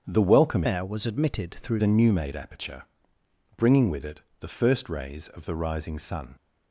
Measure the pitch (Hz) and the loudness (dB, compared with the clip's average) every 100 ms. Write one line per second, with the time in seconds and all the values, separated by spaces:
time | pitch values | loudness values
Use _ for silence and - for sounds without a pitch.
0 | - 98 92 120 151 98 85 90 95 107 | 0 0 6 6 6 0 0 -2 -4 -6
1 | 120 110 156 - 87 - - 110 104 107 | -4 -2 -2 -2 -8 -10 -4 0 4 6
2 | 117 95 71 71 65 - - 65 - _ | 6 4 -2 -8 -12 -12 -12 -12 -18 _
3 | _ _ _ _ _ - 117 139 113 71 | _ _ _ _ _ 0 4 4 4 -2
4 | 73 76 _ _ - - 120 135 - 76 | -8 -14 _ _ -16 0 2 2 -2 -8
5 | 67 73 - - 80 82 82 80 80 76 | -8 -12 -14 -12 -8 -4 -2 -4 -6 -8
6 | - 82 65 64 _ _ _ | -6 -8 -10 -20 _ _ _